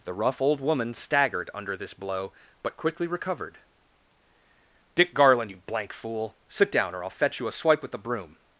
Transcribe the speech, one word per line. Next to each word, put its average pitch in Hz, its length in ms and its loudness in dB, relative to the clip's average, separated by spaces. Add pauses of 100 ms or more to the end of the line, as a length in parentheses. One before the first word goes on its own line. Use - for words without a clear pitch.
The 92 100 -8
rough 110 280 -2
old 139 180 2
woman 135 340 -2
staggered 123 600 0
under 98 240 -6
this 92 160 -10
blow, 98 400 -4 (300)
but - 140 -6
quickly 160 300 -2
recovered. 170 520 -6 (1400)
"Dick 175 200 4
Garland, 123 380 6
you 95 100 -14
blank 104 360 -6
fool. 110 440 -6 (100)
Sit 202 220 2
down, 95 240 0
or 90 100 -6
I'll 95 60 -6
fetch - 300 -2
you 113 80 -4
a - 40 -4
swipe 156 300 2
with 135 100 -10
the 117 60 -8
broom." 104 400 -6 (220)